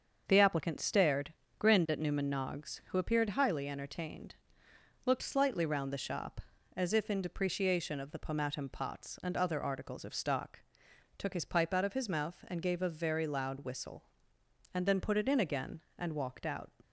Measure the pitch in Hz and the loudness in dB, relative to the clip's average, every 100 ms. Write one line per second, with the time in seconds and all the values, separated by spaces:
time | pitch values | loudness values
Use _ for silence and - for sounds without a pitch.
0 | _ _ - 196 202 160 - - - 208 | _ _ 4 6 8 4 -2 -4 2 4
1 | 165 139 143 - _ _ 214 208 160 156 | 6 4 -2 -12 _ _ 6 6 6 2
2 | 151 147 143 139 135 143 - - - 185 | 2 2 2 0 -2 -6 -8 -14 -2 -2
3 | 180 233 220 202 262 151 139 139 139 - | 2 2 2 2 2 2 -2 -6 -6 -6
4 | 156 - - - _ _ - - - _ | -6 -8 -12 -16 _ _ -20 -20 -20 _
5 | - 254 - 269 277 185 156 147 139 135 | 0 2 2 2 2 2 0 0 -2 -4
6 | - 143 - - - _ _ - 175 220 | -4 -4 -4 -8 -12 _ _ -4 2 2
7 | 214 196 180 - 190 - 190 180 - 143 | 2 -2 -2 -2 -2 0 2 2 0 -6
8 | 143 - - 151 147 151 139 - 135 - | -6 -6 -2 0 0 -2 -6 -4 -6 -6
9 | - - 185 175 175 156 139 135 135 127 | -12 -8 -4 0 0 0 -2 -4 -6 -8
10 | 104 - - 135 - - _ _ - - | -8 -4 -2 -2 -2 -16 _ _ -20 -20
11 | _ - 196 180 - 170 165 185 196 262 | _ -8 -4 -4 0 0 2 0 0 -2
12 | 220 160 151 - - 175 180 175 180 156 | -2 -2 -2 -6 -6 -2 0 0 -2 -2
13 | 160 156 156 143 135 135 143 - - - | -2 0 0 -2 -2 -4 -6 -6 -8 -12
14 | _ _ _ _ _ _ - 180 180 196 | _ _ _ _ _ _ -6 0 2 2
15 | 196 208 214 277 170 139 131 160 _ - | 2 2 4 2 2 0 -4 -10 _ -6
16 | 170 151 127 - 156 143 - _ - | -4 -2 -4 -4 -4 -4 -8 _ -20